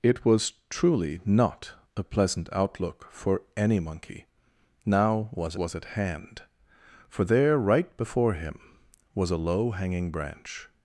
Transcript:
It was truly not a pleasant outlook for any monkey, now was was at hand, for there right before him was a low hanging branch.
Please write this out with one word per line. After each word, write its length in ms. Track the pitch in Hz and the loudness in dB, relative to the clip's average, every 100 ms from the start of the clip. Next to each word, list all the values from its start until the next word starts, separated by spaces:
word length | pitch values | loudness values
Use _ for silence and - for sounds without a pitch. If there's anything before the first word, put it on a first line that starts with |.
It 220 | 120 123 | 2 2
was 280 | 117 110 - _ _ | 4 4 2 _ _
truly 500 | - 175 139 78 87 | 0 2 2 -2 -4
not 480 | 101 104 110 - - - _ | 2 4 4 -2 -18 -20 _
a 80 | - | -10
pleasant 460 | 90 104 95 - 82 | -4 2 2 0 -4
outlook 540 | 95 98 - 90 - - | -2 -2 -2 -8 -8 -20
for 320 | - 101 95 _ | -6 -2 -2 _
any 240 | - 107 107 | -2 2 2
monkey, 460 | 80 80 - - - _ _ _ _ _ | -2 -10 -16 -18 -18 _ _ _ _ _
now 460 | 107 101 110 110 110 | 0 2 4 0 -4
was 240 | 127 82 85 | -6 -6 -4
was 180 | 85 85 | -4 -6
at 200 | - - | -8 -4
hand, 480 | 98 78 - - - _ _ _ - - - | -4 -4 -12 -20 -20 _ _ _ -20 -20 -12
for 160 | - 92 | -4 2
there 320 | 117 147 151 | 4 4 2
right 400 | 101 127 175 - | 4 2 0 -8
before 340 | 117 - 120 | -4 0 0
him 460 | 82 78 - - _ _ _ _ | 0 -8 -12 -20 _ _ _ _
was 160 | 101 90 | -4 -2
a 60 | 85 | 0
low 360 | 82 92 120 | 0 0 -2
hanging 380 | 95 92 90 87 | -2 -4 -2 -4
branch. 600 | 80 71 - - - - _ | -4 -8 -10 -16 -16 -18 _